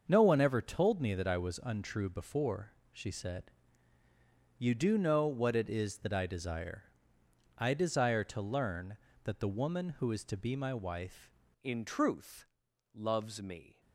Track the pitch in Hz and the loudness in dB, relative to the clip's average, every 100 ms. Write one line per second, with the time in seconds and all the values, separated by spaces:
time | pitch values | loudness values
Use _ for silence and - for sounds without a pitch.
0 | - 202 214 143 139 127 - - 190 202 | 6 8 8 8 6 4 -2 2 2 4
1 | 120 95 95 90 90 - 127 107 - 110 | 0 0 0 0 -2 -4 -6 -6 -4 -4
2 | 95 90 - 143 139 98 104 _ _ - | -4 -4 -6 -2 -2 -2 -8 _ _ -10
3 | 104 - 98 101 - _ _ _ _ _ | -8 -6 -8 -8 -12 _ _ _ _ _
4 | _ _ _ _ _ _ 120 117 180 220 | _ _ _ _ _ _ 0 2 2 4
5 | 175 151 151 123 120 117 107 110 104 - | 4 4 2 2 2 2 0 0 -2 -4
6 | 104 98 92 92 85 82 85 92 _ _ | -2 -2 -2 -4 -4 -4 -6 -10 _ _
7 | _ _ _ _ _ - 117 143 175 147 | _ _ _ _ _ -4 -2 0 0 2
8 | 120 113 101 113 101 139 120 87 92 104 | 4 2 0 -4 -4 -2 -2 -4 -8 -14
9 | _ - - 104 101 98 143 175 180 147 | _ -10 -8 -2 -2 -2 -2 -2 -4 -2
10 | 123 107 - 98 117 135 131 123 92 85 | -2 -2 -4 -4 -4 -2 -4 -4 -6 -6
11 | 92 - - _ _ _ 135 120 110 - | -8 -12 -20 _ _ _ -6 -4 -4 0
12 | 294 87 - - - _ _ _ _ 107 | 0 0 -12 -20 -20 _ _ _ _ -6
13 | 107 110 110 107 98 85 - _ _ | 0 0 -2 -10 -10 -10 -14 _ _